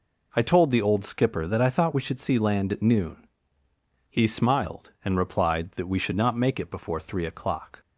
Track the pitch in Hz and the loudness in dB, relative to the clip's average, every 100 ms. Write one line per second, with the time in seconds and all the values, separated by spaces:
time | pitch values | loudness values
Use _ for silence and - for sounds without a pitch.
0 | _ _ _ - - 175 160 120 104 104 | _ _ _ -2 4 4 6 4 2 0
1 | 98 - 113 - 82 110 127 151 165 143 | -2 0 0 0 -2 0 2 2 0 -2
2 | - 131 - 123 107 101 98 107 107 113 | -4 -6 0 2 2 0 0 0 2 2
3 | 82 - _ _ _ _ _ _ _ _ | 0 -10 _ _ _ _ _ _ _ _
4 | _ - 110 - 117 139 92 - - _ | _ 0 0 2 0 0 -2 -10 -18 _
5 | 101 92 90 - 85 82 85 - 90 95 | -2 0 0 0 0 0 -4 -8 -2 -2
6 | - 92 120 117 127 131 87 - - 80 | -2 0 0 0 -2 -2 -8 -10 -6 -6
7 | - 95 82 - 95 80 - - _ | -4 -4 -4 -6 -6 -6 -10 -20 _